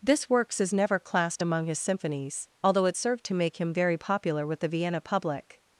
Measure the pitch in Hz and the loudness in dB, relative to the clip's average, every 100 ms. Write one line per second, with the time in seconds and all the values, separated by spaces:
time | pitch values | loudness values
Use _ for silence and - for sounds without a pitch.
0 | 202 294 - 247 233 - 190 202 202 190 | 4 2 4 0 2 -2 0 2 2 0
1 | - 185 170 - 170 165 165 151 - 190 | 0 0 0 -2 -2 0 -2 -4 -2 -2
2 | 160 143 139 - - _ 196 196 185 175 | -2 -4 -6 -10 -12 _ 2 4 2 0
3 | 240 247 - 185 165 - 170 165 180 165 | -2 -4 -2 0 0 0 -2 2 2 0
4 | - 202 180 151 147 160 165 165 175 170 | -2 -2 0 -2 -2 -2 -2 -2 -2 -4
5 | - 196 165 139 _ - _ | -2 -2 -2 -6 _ -20 _